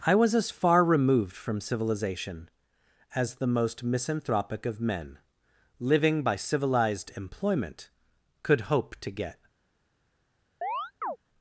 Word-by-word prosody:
I 180 Hz, -, +6 dB
was 225 Hz, +1 st, +5 dB
as 230 Hz, -4 st, +3 dB
far 175 Hz, 0 st, +6 dB
removed 135 Hz, -, +4 dB
from 105 Hz, -3 st, -5 dB
civilization 100 Hz, -6 st, -3 dB, 0.6 s
as 125 Hz, -2 st, -1 dB
the 130 Hz, -, -4 dB
most 120 Hz, -1 st, 0 dB
misanthropic 120 Hz, -5 st, -2 dB
of 115 Hz, -2 st, -4 dB
men, 85 Hz, -11 st, -4 dB, 0.6 s
living 155 Hz, +4 st, +3 dB
by 125 Hz, -, +1 dB
civilized 125 Hz, -, 0 dB
employment, 145 Hz, -, -4 dB, 0.5 s
could -, -, +4 dB
hope -, -, -1 dB
to -, -, -7 dB
get. -, -, -8 dB
120 Hz, 110 wpm, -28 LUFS, 105-150 Hz, 0.6 s, I